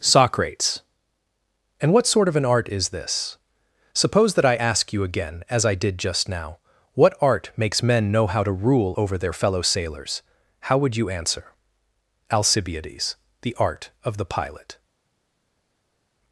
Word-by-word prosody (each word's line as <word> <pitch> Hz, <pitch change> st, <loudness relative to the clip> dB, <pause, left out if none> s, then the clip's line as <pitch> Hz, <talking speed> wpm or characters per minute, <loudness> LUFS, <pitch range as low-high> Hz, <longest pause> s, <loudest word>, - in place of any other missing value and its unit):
SOCRATES: -, -, +4 dB, 1.0 s
And -, -, +3 dB
what 245 Hz, 0 st, +6 dB
sort 215 Hz, -5 st, +5 dB
of 175 Hz, -, 0 dB
an 150 Hz, -, +2 dB
art 120 Hz, -2 st, +2 dB
is 100 Hz, -3 st, -1 dB
this? -, -, -4 dB, 0.6 s
Suppose 210 Hz, +1 st, +4 dB
that -, -, +3 dB
I 125 Hz, -2 st, +5 dB
ask 115 Hz, -3 st, +1 dB
you 100 Hz, -2 st, -1 dB
again, 85 Hz, -2 st, -6 dB
as 120 Hz, -2 st, +2 dB
I 100 Hz, -4 st, +2 dB
did 95 Hz, -1 st, -3 dB
just 95 Hz, 0 st, -1 dB
now, 85 Hz, -2 st, -9 dB, 0.3 s
What -, -, +5 dB
art -, -, +1 dB
makes 110 Hz, +1 st, 0 dB
men 120 Hz, -4 st, +2 dB
know 110 Hz, +1 st, +3 dB
how 105 Hz, -1 st, -1 dB
to 100 Hz, -1 st, -4 dB
rule 120 Hz, -8 st, +2 dB
over 100 Hz, -3 st, -2 dB
their -, -, -4 dB
fellow 95 Hz, -4 st, -1 dB
sailors, 80 Hz, -3 st, -1 dB, 0.4 s
how 130 Hz, -, +1 dB
would 135 Hz, -5 st, 0 dB
you 115 Hz, -3 st, -1 dB
answer? 90 Hz, -4 st, -3 dB, 0.9 s
ALCIBIADES: 100 Hz, -7 st, 0 dB, 0.3 s
The -, -, -6 dB
art -, -, -2 dB
of 105 Hz, -, -5 dB
the 105 Hz, -, -5 dB
pilot. -, -, -8 dB
105 Hz, 155 wpm, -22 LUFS, 90-120 Hz, 1.0 s, what